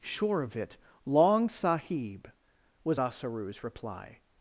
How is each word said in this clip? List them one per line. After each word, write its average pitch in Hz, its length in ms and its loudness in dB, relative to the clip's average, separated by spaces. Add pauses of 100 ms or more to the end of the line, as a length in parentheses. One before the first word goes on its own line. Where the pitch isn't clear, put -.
"Sure 208 400 -2
of 120 140 -6
it, - 220 -6 (280)
long 190 440 6
sahib," 160 840 -4 (540)
was 156 160 2
Ossaroo's 117 640 -6
reply. 101 560 -10 (220)